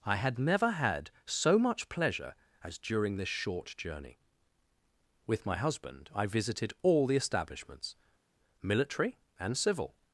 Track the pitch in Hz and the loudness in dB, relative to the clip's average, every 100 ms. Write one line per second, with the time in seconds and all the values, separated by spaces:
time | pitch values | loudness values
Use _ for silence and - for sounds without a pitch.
0 | - 101 131 120 139 202 233 180 123 76 | 0 2 0 0 2 4 2 2 0 0
1 | 78 _ - - 151 208 240 226 - - | -6 _ -6 2 6 6 4 0 -6 0
2 | 156 85 65 - _ _ 85 - - 110 | 0 0 -8 -14 _ _ -12 -10 -2 0
3 | 104 98 95 - - 90 - - 87 73 | 0 -2 -4 -2 -2 -4 -8 -8 -8 -8
4 | 65 - _ _ _ _ _ _ _ _ | -10 -18 _ _ _ _ _ _ _ _
5 | _ _ - 110 101 90 143 147 64 67 | _ _ -2 -2 0 0 0 -2 -10 -14
6 | 71 101 104 110 98 - 110 - 185 160 | -6 -2 0 0 -2 -4 -6 0 4 4
7 | 131 135 - 95 80 - - - - - | 4 2 2 -2 -2 -10 -14 -14 -14 -14
8 | _ _ _ _ _ _ 95 107 139 - | _ _ _ _ _ _ 0 2 2 0
9 | 208 - _ _ 92 127 208 180 80 _ | -2 -2 _ _ -4 0 0 0 -4 _
10 | _ | _